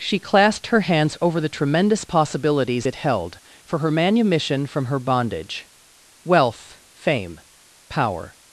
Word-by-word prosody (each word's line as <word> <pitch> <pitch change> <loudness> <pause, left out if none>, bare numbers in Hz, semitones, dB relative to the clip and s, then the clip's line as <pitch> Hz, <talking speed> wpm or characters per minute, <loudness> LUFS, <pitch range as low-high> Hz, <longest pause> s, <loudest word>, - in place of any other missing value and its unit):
She 205 - 0
clasped 205 +3 +3
her 230 - +7
hands 165 -6 +1
over 170 -1 +1
the 155 -2 -4
tremendous 170 +8 +1
possibilities 145 -6 0
it 130 - -2
held - - -3 0.2
for 170 - -4
her 160 +1 -1
manumission 165 -5 +2
from 140 0 -4
her 140 +3 -3
bondage, 125 -3 -3 0.6
wealth, - - +1 0.2
fame, 85 -4 -3 0.5
power. - - -4
155 Hz, 135 wpm, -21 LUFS, 135-175 Hz, 0.6 s, her